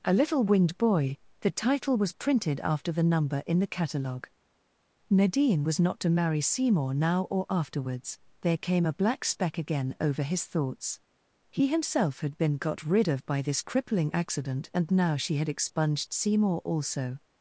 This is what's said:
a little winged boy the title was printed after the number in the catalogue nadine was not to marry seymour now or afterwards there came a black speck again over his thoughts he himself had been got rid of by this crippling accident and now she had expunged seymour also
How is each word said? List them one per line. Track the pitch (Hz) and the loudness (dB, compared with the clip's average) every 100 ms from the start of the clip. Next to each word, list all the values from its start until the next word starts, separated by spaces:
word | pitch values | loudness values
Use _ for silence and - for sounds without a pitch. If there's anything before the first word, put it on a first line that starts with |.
a | - | 2
little | 190 311 302 | 2 2 2
winged | 202 202 175 - | 4 4 4 2
boy | 226 185 135 139 - _ | 2 2 0 -4 -14 _
the | 220 | -4
title | - 233 277 - 240 | 0 0 0 0 0
was | 196 | 0
printed | - - 262 160 143 | -2 0 0 0 -2
after | - 151 - | -2 -2 -2
the | 160 165 | 2 2
number | 165 143 139 165 | 2 0 -2 0
in | 170 | 0
the | 196 | 0
catalogue | - 165 147 135 127 - _ _ _ _ _ _ _ _ | -2 -4 -2 -4 -8 -12 _ _ _ _ _ _ _ _
nadine | 190 196 269 285 160 | 4 4 4 2 2
was | 147 156 | 0 2
not | 175 - | 0 2
to | 170 | 0
marry | 170 165 151 | 2 2 0
seymour | 147 - 254 185 131 | -2 0 2 2 0
now | 135 165 180 185 | 0 2 0 0
or | 190 185 | -4 -2
afterwards | 190 151 143 127 127 - - - _ | -2 -2 -4 -4 -6 -10 -14 -20 _
there | 170 165 | -2 -2
came | - 180 165 | 0 0 0
a | |
black | - 196 262 | 2 0 0
speck | - - 170 - | -4 -2 -4 -4
again | 151 147 131 - | -4 -2 -2 -2
over | 156 143 | -2 -2
his | 139 180 | -2 -4
thoughts | - 165 135 - - - _ _ _ _ _ | -2 -2 -2 -4 -10 -10 _ _ _ _ _
he | - 269 | -2 0
himself | 330 302 294 170 - | 0 0 0 0 -2
had | 147 143 | -6 0
been | 160 143 | 0 0
got | 160 - | -4 -4
rid | 151 202 180 | 0 2 2
of | 135 - | 0 -2
by | 139 | -2
this | 139 143 | -2 -4
crippling | - 262 - 196 151 | -2 -4 0 0 0
accident | 175 170 - 135 131 - | -2 -2 -4 -4 -6 -4
and | 180 165 | -2 2
now | 185 175 147 | 2 2 0
she | - 147 | -2 -2
had | 156 | -2
expunged | 147 - - 156 147 - | -4 -4 0 0 0 -4
seymour | - 214 208 208 175 | -4 0 2 2 0
also | 170 160 143 143 127 131 _ _ | -2 -2 -2 -4 -6 -8 _ _